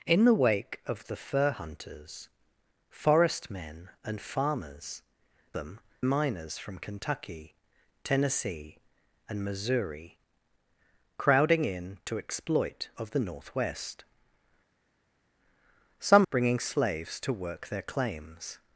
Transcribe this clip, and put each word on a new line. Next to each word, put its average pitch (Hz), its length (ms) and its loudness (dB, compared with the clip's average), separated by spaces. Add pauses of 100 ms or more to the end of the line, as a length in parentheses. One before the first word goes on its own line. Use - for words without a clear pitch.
In 190 180 6
the 240 80 8
wake 117 540 2
of 117 180 -6
the 110 100 -4
fur 139 360 2
hunters, 78 800 -10 (600)
forest 160 640 2
men, 85 380 -10 (160)
and 107 160 -4
farmers 110 800 -4 (500)
them 82 300 -8 (240)
miners 127 540 -2
from 95 180 -10
Kentucky, 98 800 -8 (480)
Tennessee, 113 760 -2 (500)
and 104 160 -4
Missouri 98 760 -4 (960)
crowding 151 480 6
in 92 400 -4
to 113 140 -4
exploit - 800 -2
of 113 120 -6
the 143 80 0
northwest, 90 840 -4 (1900)
some 202 300 8
bringing 123 300 2
slaves 87 600 -2
to 135 100 -2
work 87 360 -6
their 101 140 -4
claims. 82 800 -6 (160)